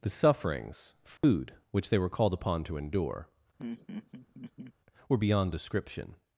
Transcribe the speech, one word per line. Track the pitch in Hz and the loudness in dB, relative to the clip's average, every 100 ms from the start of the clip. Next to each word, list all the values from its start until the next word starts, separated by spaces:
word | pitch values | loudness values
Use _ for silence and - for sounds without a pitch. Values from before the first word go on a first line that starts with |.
The | 104 | -2
sufferings | - 156 143 92 69 53 - - - | 4 4 6 0 -4 -6 -12 -14 -16
food, | - - 151 87 62 - _ | -20 2 4 4 0 -14 _
which | 101 - | -2 2
they | 107 | 0
were | 90 | 0
called | - 107 | 2 2
upon | 90 - 85 | 2 0 -2
to | 78 | -2
endure, | 76 73 98 73 50 - _ _ _ 120 117 - 104 - 127 123 - - - 131 _ _ _ - | -6 -2 -2 -2 -4 -12 _ _ _ -10 -10 -10 -14 -14 -20 -18 -16 -16 -16 -18 _ _ _ -2
were | 127 | 0
beyond | 104 104 92 | 4 2 2
description. | 82 - 101 - - 50 - _ | -2 -4 -4 -4 -10 -12 -16 _